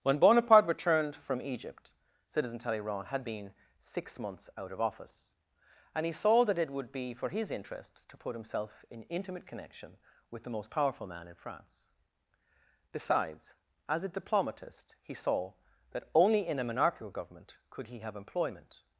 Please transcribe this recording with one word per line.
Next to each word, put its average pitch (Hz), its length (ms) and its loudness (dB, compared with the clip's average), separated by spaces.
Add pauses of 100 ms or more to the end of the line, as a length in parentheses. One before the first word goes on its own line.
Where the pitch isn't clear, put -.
When 135 140 4
Bonaparte 214 480 10
returned 160 500 2
from 127 280 -4
Egypt, 113 500 -8 (320)
Citizen 120 320 -4
Talleyrand 107 520 -2
had 135 140 -2
been 107 300 -8 (280)
six - 380 -8
months 101 380 -8
out 95 160 -8
of 95 80 -8
office, - 540 -4 (600)
and 160 120 -2
he 165 60 -2
saw 226 340 4
that 190 120 0
it 156 120 0
would 139 200 -6
be 127 220 -6
for 120 160 -6
his 190 220 -4
interest - 600 -10
to - 80 -20
put 120 180 -8
himself 107 560 -8
in 113 120 -12
intimate 180 440 -8
connection 90 500 -14 (320)
with 117 140 -12
the 123 80 -10
most 107 180 -6
powerful 139 380 -2
man 87 220 -10
in 87 60 -16
France. - 600 -16 (960)
Besides, 82 640 -2 (340)
as 165 160 -2
a 190 60 -4
diplomatist, - 920 -2
he 147 120 -12
saw 98 400 -2 (380)
that - 220 -8
only 202 320 6
in 147 140 -2
a 123 40 -2
monarchical 120 460 0
government 87 460 -10 (140)
could 120 180 -10
he 120 120 -12
have 104 160 -8
employment. 104 680 -8 (180)